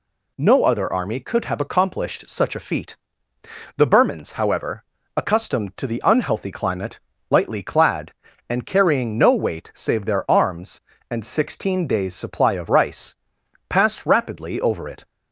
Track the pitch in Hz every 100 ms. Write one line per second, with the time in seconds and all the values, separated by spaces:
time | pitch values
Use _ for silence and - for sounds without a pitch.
0 | _ _ _ - 160 269 - 107 92 92
1 | 92 123 - 233 - 117 - - 190 -
2 | 110 - - - 127 107 - 135 - -
3 | _ _ _ _ - - - - 143 214
4 | 240 82 82 - 107 90 76 107 _ _
5 | _ - - 220 - 123 101 - 123 117
6 | 160 240 160 110 101 - 101 92 104 -
7 | _ _ _ 151 - 107 - 156 156 85
8 | 78 _ _ _ _ 123 - 190 185 139
9 | 120 110 190 247 110 82 - - - 113
10 | 101 98 - 180 117 85 95 - _ _
11 | _ 117 110 - 147 - 196 185 156 110
12 | 95 - - - 127 95 87 139 85 -
13 | - - _ _ _ _ _ 190 208 -
14 | 147 214 226 90 82 101 113 92 73 69
15 | - _ _